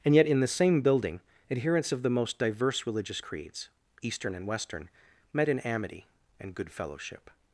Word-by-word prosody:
And 145 0 +6
yet 155 0 +10
in 145 -3 +4
the 130 - +4
same 170 +5 +4
building 135 - +3 0.3
adherents 160 +5 +1
of 130 -3 -1
the 130 - +2
most 120 -2 0
diverse 125 +3 0
religious 110 -4 -3
creeds, - - -9 0.3
eastern 115 -5 -4
and 90 +1 -10
western, 110 +1 -5 0.4
met 150 0 +2
in 135 -3 +2
amity 115 -5 -5 0.3
and 95 -2 -12
good - - -7
fellowship. - - -10
125 Hz, 175 wpm, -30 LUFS, 110-145 Hz, 0.4 s, yet